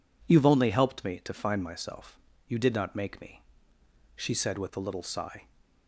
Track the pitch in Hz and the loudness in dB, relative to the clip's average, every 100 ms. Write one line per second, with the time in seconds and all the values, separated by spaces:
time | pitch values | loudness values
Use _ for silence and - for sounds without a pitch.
0 | _ _ - 165 143 143 120 98 131 - | _ _ 6 8 8 6 4 2 0 0
1 | 101 90 - - 104 101 85 82 - - | -8 -8 -10 -6 -2 -2 -4 -8 -12 -12
2 | - - _ _ _ 117 123 110 92 104 | -18 -20 _ _ _ 0 0 0 -4 -6
3 | 98 - - - _ _ _ _ _ _ | -8 -10 -20 -20 _ _ _ _ _ _
4 | _ - - 117 110 98 95 - 98 95 | _ -10 -6 -2 -2 -4 -6 -6 -6 -8
5 | - - 85 - - _ _ _ | -8 -8 -8 -12 -20 _ _ _